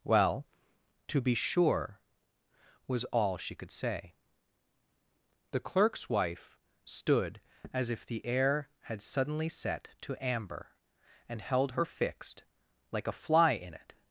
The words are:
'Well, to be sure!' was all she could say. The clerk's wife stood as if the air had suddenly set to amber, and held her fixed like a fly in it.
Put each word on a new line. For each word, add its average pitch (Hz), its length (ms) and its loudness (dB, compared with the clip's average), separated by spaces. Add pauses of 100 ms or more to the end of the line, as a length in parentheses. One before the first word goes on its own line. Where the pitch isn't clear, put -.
'Well, 104 420 4 (640)
to 143 140 2
be 123 140 2
sure!' 117 640 2 (880)
was 123 180 0
all 104 320 2
she - 180 -8
could - 160 -12
say. 107 440 -4 (1400)
The 131 80 -2
clerk's - 500 0
wife 92 480 -2 (280)
stood 107 560 0 (320)
as 127 160 0
if 117 160 -4
the 117 200 -6
air 135 440 0 (120)
had 107 200 -6
suddenly 151 480 -2
set - 400 -4 (120)
to - 180 -6
amber, 113 520 -4 (580)
and 113 120 -6
held 131 320 0
her 123 120 2
fixed - 580 -4 (480)
like 110 160 -2
a 110 40 0
fly 160 420 4
in 90 200 -6
it. - 200 -18 (160)